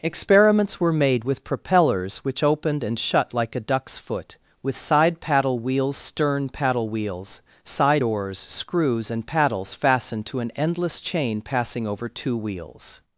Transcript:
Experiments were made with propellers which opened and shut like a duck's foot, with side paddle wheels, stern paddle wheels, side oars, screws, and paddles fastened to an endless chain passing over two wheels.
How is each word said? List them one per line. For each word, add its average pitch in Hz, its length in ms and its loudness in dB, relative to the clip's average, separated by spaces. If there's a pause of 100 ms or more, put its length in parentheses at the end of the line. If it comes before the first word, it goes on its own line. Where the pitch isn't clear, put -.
Experiments 202 760 4
were 170 120 4
made 135 320 2
with 131 200 -2
propellers 127 760 2
which - 220 -4
opened 151 420 0
and 113 140 -2
shut - 380 -2
like 117 200 -2
a 127 40 -2
duck's - 400 -4
foot, - 380 -8 (260)
with 135 120 -2
side 160 460 2
paddle 135 380 0
wheels, 135 360 0
stern 143 540 -2
paddle 123 400 -2
wheels, 104 500 -6 (240)
side 147 400 2
oars, 101 380 -2
screws, 123 720 -2
and 113 160 -4
paddles 123 480 0
fastened 120 520 0
to 131 120 -4
an 120 160 -4
endless 170 460 -2
chain 117 400 -2
passing 120 440 -2
over 104 220 -4
two 120 300 -4
wheels. 101 640 -8 (160)